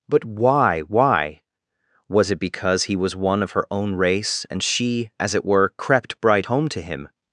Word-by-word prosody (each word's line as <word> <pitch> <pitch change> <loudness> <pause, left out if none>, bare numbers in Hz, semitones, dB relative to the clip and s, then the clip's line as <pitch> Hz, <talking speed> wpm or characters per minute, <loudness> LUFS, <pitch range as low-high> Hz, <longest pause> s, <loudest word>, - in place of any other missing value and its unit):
But 150 - +2
why, 115 - +2
why? 75 0 +1 0.7
Was - - +3
it - - -2
because 95 0 -1
he 100 - -2
was 95 0 -2
one 95 +1 0
of 95 - -3
her - - -1
own 100 -1 -3
race, 95 +3 0
and 95 - -6
she, 120 0 0
as 100 0 -1
it - - -1
were, 100 -1 +3
crept - - 0
bright 100 -2 +3
home 140 +7 -1
to 135 - -7
him? 80 -4 -10
100 Hz, 190 wpm, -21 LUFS, 95-110 Hz, 0.7 s, Was